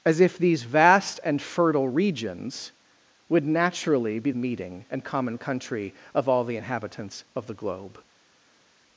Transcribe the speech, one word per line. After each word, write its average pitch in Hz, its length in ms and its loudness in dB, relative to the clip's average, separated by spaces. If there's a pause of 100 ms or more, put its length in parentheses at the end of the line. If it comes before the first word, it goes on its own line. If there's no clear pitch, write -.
As 160 140 2
if 180 180 6
these 170 260 2
vast 160 600 6
and 147 180 0
fertile 151 460 2
regions 120 840 -2 (580)
would 160 160 2
naturally 151 760 0
be 131 160 -2
meeting 104 560 -6
and 135 120 -6
common 127 340 -4
country 123 580 -6 (180)
of 135 160 0
all 123 140 2
the 117 140 -4
inhabitants 110 800 -8
of 110 120 -6
the 113 80 -10
globe." 98 480 -10 (920)